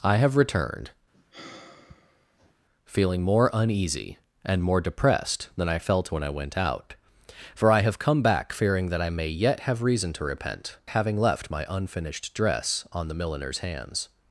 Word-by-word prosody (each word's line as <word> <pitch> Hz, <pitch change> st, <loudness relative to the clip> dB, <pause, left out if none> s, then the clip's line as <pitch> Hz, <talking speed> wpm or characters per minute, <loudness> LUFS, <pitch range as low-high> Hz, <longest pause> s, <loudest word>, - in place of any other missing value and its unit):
I 100 Hz, +1 st, +5 dB
have 140 Hz, +3 st, +4 dB
returned, 140 Hz, -1 st, +1 dB, 1.9 s
feeling 90 Hz, -2 st, +1 dB
more 110 Hz, +7 st, +5 dB
uneasy 100 Hz, -8 st, -1 dB, 0.3 s
and 95 Hz, -2 st, +1 dB
more 90 Hz, +1 st, +3 dB
depressed -, -, +1 dB
than 85 Hz, -2 st, -1 dB
I 85 Hz, 0 st, 0 dB
felt 90 Hz, 0 st, 0 dB
when 80 Hz, -2 st, -3 dB
I 70 Hz, -, -3 dB
went 70 Hz, +2 st, -7 dB
out; 95 Hz, -3 st, -2 dB, 0.6 s
for 110 Hz, 0 st, +5 dB
I 110 Hz, -1 st, +7 dB
have 110 Hz, -1 st, +1 dB
come 150 Hz, -2 st, +3 dB
back 115 Hz, -3 st, +2 dB
fearing 95 Hz, -4 st, +1 dB
that 85 Hz, 0 st, -2 dB
I 85 Hz, -1 st, -1 dB
may 80 Hz, -2 st, -3 dB
yet 80 Hz, +1 st, +1 dB
have 125 Hz, -3 st, -2 dB
reason 115 Hz, -9 st, +1 dB
to -, -, -6 dB
repent -, -, -6 dB
having 110 Hz, -1 st, 0 dB
left 115 Hz, +2 st, +1 dB
my -, -, -5 dB
unfinished 95 Hz, -5 st, -6 dB
dress -, -, 0 dB
on 85 Hz, -2 st, -5 dB
the 80 Hz, -, -7 dB
milliner's 75 Hz, -5 st, -5 dB
hands. -, -, -5 dB
95 Hz, 165 wpm, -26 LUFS, 85-110 Hz, 1.9 s, I